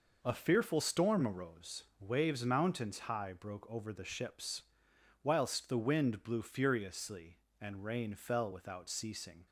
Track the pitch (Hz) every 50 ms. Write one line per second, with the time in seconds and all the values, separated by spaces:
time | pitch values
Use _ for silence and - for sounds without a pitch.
0 | _ _ _ _ - 123 120 - - - 165 226 - - 165 151 - - - -
1 | 175 208 220 196 139 110 95 92 90 85 82 82 85 - - - - _ _ _
2 | 101 95 120 139 160 160 147 127 120 123 123 135 165 185 - - 120 104 95 -
3 | - - 117 107 101 95 92 - - 104 101 101 - - 113 117 104 110 101 92
4 | 92 - - - 127 113 - - - - - - - _ _ _ _ _ _ _
5 | _ - _ _ _ - 170 156 131 - - - - - 135 117 110 127 151 156
6 | 143 123 107 98 _ 113 117 113 107 - - 131 131 139 127 113 101 92 - -
7 | - - 104 90 80 82 87 _ _ _ _ _ 104 104 101 98 98 107 117 120
8 | 117 107 104 - - - 120 120 117 101 92 98 - 101 92 92 87 - - -
9 | - 110 101 - - 95 80 85 87 _